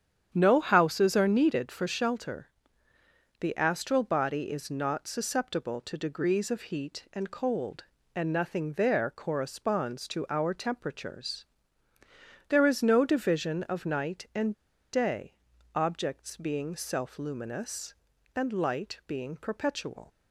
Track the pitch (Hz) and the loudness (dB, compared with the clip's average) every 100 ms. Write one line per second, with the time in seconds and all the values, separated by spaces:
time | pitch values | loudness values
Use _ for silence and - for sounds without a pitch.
0 | _ _ _ 180 185 269 - 185 165 - | _ _ _ 4 6 6 6 6 6 4
1 | 190 208 196 214 302 127 127 - 180 - | 4 4 4 6 4 2 -4 -6 -4 -2
2 | 233 240 - 101 - _ _ _ _ _ | -2 -2 -6 -10 -12 _ _ _ _ _
3 | _ _ _ _ 170 - 160 170 - 269 | _ _ _ _ -4 2 0 0 0 0
4 | 226 156 135 147 - 147 - 139 143 147 | 2 0 2 -2 -4 -6 -6 -4 -2 -2
5 | - - - 262 - 165 - 120 - 160 | -6 -6 -2 -2 -2 -4 -4 -6 -8 -6
6 | 160 143 175 190 208 233 - 156 139 - | -6 -2 0 0 0 -6 -4 -6 -6 -12
7 | - 196 196 - 254 214 117 - - _ | -12 -8 -8 -4 -2 -2 -4 -8 -20 _
8 | _ 180 160 165 170 185 151 151 226 180 | _ -4 0 0 -2 -4 -4 0 2 2
9 | 117 - - 147 135 - 220 208 123 127 | 0 -4 -4 -2 -4 -4 -2 0 -2 -6
10 | - 170 - 151 160 190 240 240 156 - | -8 -6 -2 -2 -2 -2 -4 -4 -6 -8
11 | - - 123 - - _ _ _ _ _ | -12 -10 -10 -12 -16 _ _ _ _ _
12 | _ - - - _ 285 285 262 226 233 | _ -20 -20 -20 _ 6 6 6 6 6
13 | 277 285 196 160 165 160 - 180 165 147 | 6 2 4 2 0 -4 -2 -4 -2 -2
14 | 143 185 - 214 220 208 _ _ _ 254 | -2 -6 -8 -2 -2 -2 _ _ _ 0
15 | 233 110 92 _ _ _ _ 156 160 170 | 0 -2 -8 _ _ _ _ 0 0 0
16 | 151 - - - 160 147 147 175 - 143 | -4 -4 -14 -8 -4 -2 -4 -8 -4 -4
17 | 127 - 147 131 117 123 233 - - _ | -4 -8 -8 -6 -6 -6 -8 -10 -12 _
18 | _ _ _ - 262 202 151 127 208 - | _ _ _ -4 -2 0 0 0 -6 -14
19 | - 139 127 160 - - 285 - 143 - | -8 -6 -6 -8 -8 -2 -2 -2 -10 -12
20 | - _ _ | -20 _ _